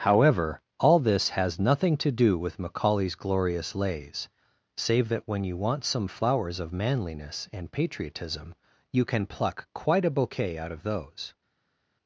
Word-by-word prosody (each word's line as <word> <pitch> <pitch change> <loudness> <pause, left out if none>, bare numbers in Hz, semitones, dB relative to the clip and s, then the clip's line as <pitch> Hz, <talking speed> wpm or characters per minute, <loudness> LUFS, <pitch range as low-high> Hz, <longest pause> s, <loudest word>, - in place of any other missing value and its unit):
However, 100 - +5 0.2
all 165 +5 +8
this 110 - +2
has 90 -3 0
nothing 140 - +4
to 145 0 +1
do 115 -5 +5
with 85 0 -5
Macaulay's 95 +1 0
glorious 90 -1 -1
lays, 85 -8 -4 0.5
save 115 0 +2
that 115 -1 -2
when 100 -2 -2
you 90 -2 -4
want 115 +9 -1
some 110 -7 0
flowers 95 -4 0
of 85 -1 -7
manliness 90 - -3
and 85 -3 -9
patriotism 85 - -5 0.4
you 125 -1 +3
can 110 -5 -1
pluck - - -4
quite 175 +5 +2
a 170 - +4
bouquet 120 - -1
out 80 +1 -7
of 80 -2 -11
those. 100 -7 -6
100 Hz, 155 wpm, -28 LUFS, 85-125 Hz, 0.5 s, all